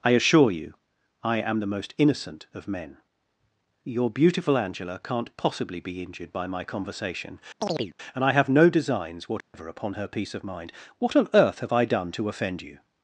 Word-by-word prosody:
I 120 - +5
assure 135 +3 +7
you 85 -6 -7 0.5
I 115 0 +1
am 110 0 -1
the 105 - -4
most 100 -1 -5
innocent 140 - +1
of - - -13
men. - - -8 0.9
Your 120 +1 -1
beautiful 160 - +3
Angela 95 -4 -5
can't 120 -2 -5
possibly 90 - -3
be 90 +1 -9
injured 90 -1 -12
by 90 -1 -5
my 90 -1 -6
conversation, 100 +1 -7 0.8
and 130 - -1
I 135 - +6
have 140 +1 +4
no 155 +6 +8
designs 110 - -2
whatever 80 - -9
upon 95 +5 -8
her 100 0 -6
peace 100 -2 -7
of - - -9
mind. 90 -4 -10 0.3
What 245 +3 0
on 275 - +5
earth 205 - +6
have - - -6
I 120 0 +4
done 90 -1 -1
to 105 +1 -3
offend 90 -4 -4
you?" - - -16
110 Hz, 185 wpm, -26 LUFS, 90-135 Hz, 0.9 s, no